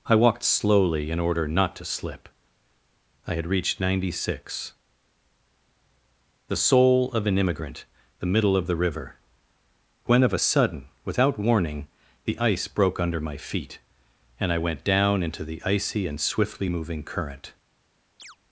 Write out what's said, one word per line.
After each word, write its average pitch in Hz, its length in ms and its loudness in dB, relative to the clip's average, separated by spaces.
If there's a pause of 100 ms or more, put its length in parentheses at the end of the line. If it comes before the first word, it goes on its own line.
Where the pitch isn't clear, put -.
I 117 80 6
walked 110 280 4
slowly 87 680 2
in 85 80 -2
order 82 280 0
not 87 280 0
to 87 100 -14
slip. - 420 -8 (1000)
I 90 80 -2
had 80 100 -2
reached 92 340 -2
ninety 92 640 -2
six - 320 -12 (1700)
THE 101 80 -2
SOUL 127 580 4
OF 107 140 -2
AN 98 100 2
IMMIGRANT 80 480 -2 (340)
the - 60 -8
middle 98 320 2
of 92 80 0
the 87 100 0
river, 80 420 -4 (880)
when 123 180 4
of 120 100 2
a 90 60 -2
sudden, 90 500 0 (160)
without 127 340 0
warning, 92 500 0 (360)
the - 160 -4
ice 113 260 0
broke 95 320 0
under 87 220 -2
my 76 160 -6
feet - 440 -8 (600)
and 90 140 0
I 85 40 0
went 82 280 -2
down 101 360 4
into 82 220 -4
the 80 220 -8
icy 98 420 -2
and 73 100 -4
swiftly - 520 -2
moving 82 340 -4
current. 71 520 -8 (1000)